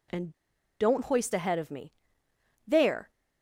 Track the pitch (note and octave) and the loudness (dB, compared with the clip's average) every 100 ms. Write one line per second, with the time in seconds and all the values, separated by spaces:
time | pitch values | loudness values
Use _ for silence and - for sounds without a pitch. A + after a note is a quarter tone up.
0 | _ F3+ F3 - _ _ _ _ G#3+ B3+ | _ -8 -8 -14 _ _ _ _ 0 2
1 | B3 B3+ A#3 G3 F3+ E3+ D3+ C#3 - _ | 0 -2 0 -4 -2 -2 -4 -12 -14 _
2 | _ _ _ _ _ _ - D#4 A#3+ A#2+ | _ _ _ _ _ _ 2 4 4 0
3 | - _ _ _ | -10 _ _ _